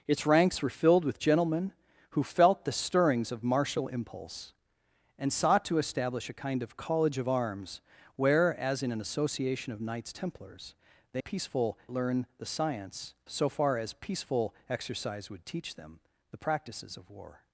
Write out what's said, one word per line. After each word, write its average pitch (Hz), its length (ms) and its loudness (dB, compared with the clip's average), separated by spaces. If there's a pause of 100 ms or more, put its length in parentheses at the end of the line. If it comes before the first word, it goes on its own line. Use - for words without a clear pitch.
Its - 180 0
ranks 160 360 6
were 135 80 0
filled 170 360 6
with - 140 -2
gentlemen 180 540 2 (380)
who 147 120 0
felt - 420 6
the - 60 -2
stirrings 143 600 2
of 113 120 -8
martial 131 440 0
impulse, 110 680 -8 (640)
and 135 140 -2
sought 180 320 4
to 165 140 0
establish 123 520 -2
a 127 100 -12
kind 131 240 -2
of 113 120 -10
College 160 420 0
of 127 120 -2
Arms, 117 500 -2 (360)
where, 151 400 4
as 131 260 -2
in 127 100 -2
an 113 80 -2
association 131 720 -2
of 107 80 -6
Knights 113 320 -6
Templars, - 640 -10 (380)
they 131 100 -4
peaceful 127 600 -2 (120)
learn 127 360 0 (100)
the - 80 -10
science, 113 680 -6 (120)
so 143 220 0
far 139 280 0
as 113 160 -6
peaceful 123 640 -4 (140)
exercise 110 600 -6
would 95 160 -14
teach - 300 -10
them, 80 240 -18 (320)
the - 60 -14
practices 120 580 -6
of 92 140 -20
war. 92 320 -16 (120)